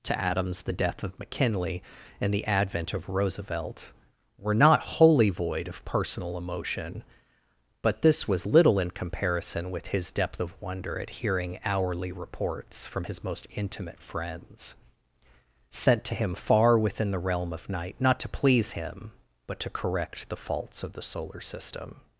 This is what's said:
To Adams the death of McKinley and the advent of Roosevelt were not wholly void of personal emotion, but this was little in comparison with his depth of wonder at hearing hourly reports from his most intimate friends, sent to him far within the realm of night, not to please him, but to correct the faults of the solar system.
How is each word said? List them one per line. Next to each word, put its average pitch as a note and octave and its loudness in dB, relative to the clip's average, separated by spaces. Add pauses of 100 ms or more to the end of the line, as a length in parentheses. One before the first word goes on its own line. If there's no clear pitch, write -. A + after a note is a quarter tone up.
To G#2+ -4
Adams F#2 0
the F#2+ -4
death F2+ -2
of G2 -6
McKinley F2+ -2 (360)
and G2+ 0
the - -2
advent G2 -2
of F2 -6
Roosevelt F#2+ -4 (460)
were G#2+ 0
not C#3+ 4
wholly D3 8
void E2 -2
of - -10
personal F2+ -2
emotion, F2 -6 (800)
but G#2+ 2
this D#3 6
was F#2+ 2
little B2 6
in F2+ -2
comparison F2 -2
with F2+ -6
his F#2 0
depth F#2 -4
of F2 -4
wonder F2+ -6
at G2+ -8
hearing F2+ -4
hourly F#2 -2
reports - -6
from F#2+ -6
his - -6
most F2+ -6
intimate G2 -6
friends, - -6 (960)
sent - 6
to - -2
him F#2+ 0
far A#2 6
within G#2+ 0
the F#2+ -2
realm F2+ -2
of E2+ -8
night, F2+ -4
not B2+ 4
to - -6
please B2+ 4
him, F#2 -8 (360)
but - -6
to - -2
correct - -4
the - -6
faults - -6
of E2 -8
the - -10
solar - -6
system. - -6 (180)